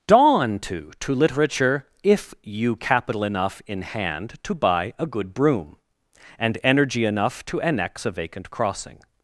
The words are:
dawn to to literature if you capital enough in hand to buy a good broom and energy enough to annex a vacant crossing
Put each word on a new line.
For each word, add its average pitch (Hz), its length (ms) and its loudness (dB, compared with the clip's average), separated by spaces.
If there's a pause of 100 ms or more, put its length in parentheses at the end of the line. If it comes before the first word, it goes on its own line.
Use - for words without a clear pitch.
dawn 202 520 6
to 82 340 -8 (100)
to 139 120 -4
literature 139 720 0 (160)
if 202 380 2
you 107 360 -2
capital 117 460 0
enough 98 440 -2
in 98 140 -6
hand 90 600 -6
to 208 120 -4
buy 92 420 0
a 156 80 -4
good 107 320 -6
broom 123 440 0 (600)
and 113 240 -2
energy 131 420 2
enough 104 420 -2
to 170 140 -4
annex 117 440 -4
a 110 60 -2
vacant 90 400 -10
crossing 98 480 -6 (240)